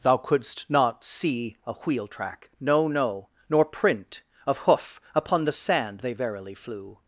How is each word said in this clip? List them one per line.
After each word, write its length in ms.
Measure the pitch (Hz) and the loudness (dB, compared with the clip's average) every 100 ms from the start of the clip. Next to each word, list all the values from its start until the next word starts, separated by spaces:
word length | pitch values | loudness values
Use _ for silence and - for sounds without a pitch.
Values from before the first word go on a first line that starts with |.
Thou 160 | 131 127 | 4 2
couldst 480 | - 143 117 - - | 2 0 0 -8 0
not 360 | 143 123 110 | 2 2 0
see 540 | - - 170 120 117 - | -2 0 0 -2 -6 -10
a 80 | - | -12
wheel 340 | - - 127 104 | -8 -4 -2 -4
track, 420 | - 95 - - _ | -8 -8 -10 -20 _
no 280 | 139 151 156 | 0 2 2
no, 420 | 147 127 98 - _ _ | 0 -2 -4 -12 _ _
nor 160 | 151 | 2
print 580 | 151 - 208 113 - - _ _ - | 2 2 2 2 -6 -16 _ _ -4
Of 120 | 135 | 0
hoof 400 | - 156 - - _ | 4 4 2 -14 _
upon 320 | 156 - 175 | -4 0 0
the 60 | 151 | 2
sand 500 | - - 170 110 101 | 0 2 0 -2 -6
they 140 | 123 | -8
verily 420 | 113 123 101 95 | -4 -6 -6 -12
flew. 420 | 98 - 107 98 98 | -14 -12 -12 -12 -20